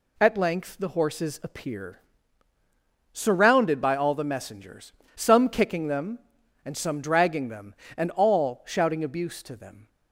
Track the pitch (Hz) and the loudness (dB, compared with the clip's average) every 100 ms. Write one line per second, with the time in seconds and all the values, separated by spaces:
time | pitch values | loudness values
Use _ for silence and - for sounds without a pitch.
0 | _ _ 220 220 175 180 - - 190 170 | _ _ 2 4 -2 -2 -8 -10 -6 -2
1 | 151 - 160 139 - - 139 104 95 90 | -2 -2 -8 -6 -14 -10 -10 -10 -12 -16
2 | _ _ _ _ _ _ _ _ _ _ | _ _ _ _ _ _ _ _ _ _
3 | _ - 226 185 214 262 202 139 135 135 | _ -4 0 6 6 6 4 0 0 0
4 | 143 143 147 135 - 104 95 - - _ | 0 -2 -4 -6 -8 -16 -18 -20 -20 _
5 | _ - - 233 254 - 208 175 156 143 | _ -6 4 6 6 0 0 0 -4 -4
6 | 175 240 _ _ _ _ 135 147 170 147 | -6 -12 _ _ _ _ -12 -6 -6 -6
7 | 147 160 180 156 127 110 101 - - - | 0 2 2 0 -8 -10 -18 -20 -16 -6
8 | 170 - 214 190 139 123 - 202 165 160 | -4 2 2 4 0 -4 -6 0 0 0
9 | 151 156 170 - - 123 98 104 104 _ | -6 -6 -8 -10 -16 -16 -16 -20 _ _
10 | _ | _